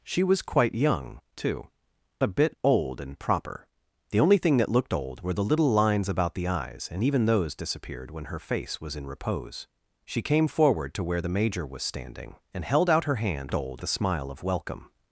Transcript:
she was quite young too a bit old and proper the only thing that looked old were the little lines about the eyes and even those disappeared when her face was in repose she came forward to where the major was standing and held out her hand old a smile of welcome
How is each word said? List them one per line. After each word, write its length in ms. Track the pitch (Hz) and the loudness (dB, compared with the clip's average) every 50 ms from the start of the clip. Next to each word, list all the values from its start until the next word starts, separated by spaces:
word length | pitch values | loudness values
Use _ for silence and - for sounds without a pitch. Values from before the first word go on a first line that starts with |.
| _ | _
she 200 | - - 180 190 | -2 0 2 4
was 180 | 180 190 190 | 4 4 2
quite 340 | - - - 151 123 117 - | 2 2 4 4 4 4 2
young 440 | 113 135 151 113 71 65 57 55 58 _ _ _ | 2 2 2 2 2 -2 -8 -12 -16 _ _ _
too 320 | - - 131 82 60 - - _ _ _ _ _ _ _ _ _ _ 135 | -4 -4 -2 -2 -4 -8 -14 _ _ _ _ _ _ _ _ _ _ -2
a 140 | 107 92 | 0 2
bit 200 | - 147 160 - _ - | 2 2 2 0 _ 2
old 360 | 139 131 98 76 65 65 - | 4 4 4 2 0 -6 -6
and 200 | 69 67 69 _ | -8 -10 -10 _
proper 480 | - - 101 87 _ - - - _ _ _ _ _ _ _ _ _ _ | 0 0 0 0 _ -6 -12 -12 _ _ _ _ _ _ _ _ _ _
the 100 | - - | 2 4
only 200 | 135 180 202 190 | 6 6 6 6
thing 180 | - 170 147 | 6 4 4
that 140 | 123 113 - | 4 4 4
looked 220 | 110 127 - _ 95 | 2 0 2 _ -4
old 280 | 76 65 65 64 64 | -4 -4 -6 -8 -6
were 140 | - 90 90 | -4 -2 0
the 80 | 98 101 | 0 2
little 260 | 107 151 156 160 139 | 2 2 2 4 4
lines 400 | 110 104 107 107 104 101 95 98 | 4 4 4 4 4 2 0 0
about 240 | 90 87 90 85 _ | 0 0 0 -2 _
the 140 | 95 87 | -2 -2
eyes 420 | 90 92 80 64 62 58 57 - - | 0 -2 -2 -4 -6 -10 -14 -12 -8
and 120 | 82 90 110 | -4 0 0
even 220 | 139 139 127 110 | 2 2 2 4
those 280 | 110 113 104 85 76 - | 4 4 2 2 0 -4
disappeared 560 | - 82 - - - - - 71 62 65 64 | -8 -8 -8 -8 -8 -8 -10 -10 -10 -12 -10
when 160 | 76 80 73 | -10 -10 -8
her 140 | 73 87 80 | -8 -8 -10
face 420 | - - 123 95 64 - - - | -6 -4 -6 -4 -4 -8 -10 -10
was 140 | - 78 69 | -8 -8 -8
in 100 | 73 69 | -8 -8
repose 640 | 69 69 - - 120 101 76 60 55 - - - _ _ _ _ _ _ _ _ | -10 -10 -6 -4 -4 -4 -4 -6 -10 -14 -16 -16 _ _ _ _ _ _ _ _
she 180 | - - 120 | -6 -6 -6
came 260 | - - 147 156 160 | -2 0 2 2 2
forward 480 | 151 - - 156 143 104 80 71 69 - | 2 4 4 4 4 4 2 -2 -6 -6
to 80 | - 90 | -4 -2
where 180 | 85 87 87 | -2 -2 -2
the 80 | 82 | -2
major 380 | 87 90 101 110 113 92 92 78 | -2 0 0 0 0 0 -4 -6
was 180 | 65 67 65 - | -6 -8 -8 -8
standing 520 | - - - 64 64 57 - - 53 - _ _ _ - | -8 -8 -8 -10 -10 -12 -12 -14 -14 -16 _ _ _ -10
and 100 | 92 78 | -8 -4
held 260 | - 131 151 180 170 | 0 2 2 4 4
out 160 | 160 160 - | 2 2 2
her 100 | 151 135 | 0 -2
hand 360 | 104 117 101 80 69 69 65 - | 0 0 -2 -2 -2 -4 -4 -4
old 280 | 76 67 65 65 64 - | -4 -2 -4 -6 -8 -6
a 120 | - - | -6 -2
smile 360 | - 104 95 87 76 67 67 | -2 0 0 0 -2 -4 -6
of 100 | 69 - | -8 -6
welcome 480 | - 92 92 87 - - - - - - _ _ _ _ | -4 -2 -2 -2 -4 -6 -10 -10 -12 -20 _ _ _ _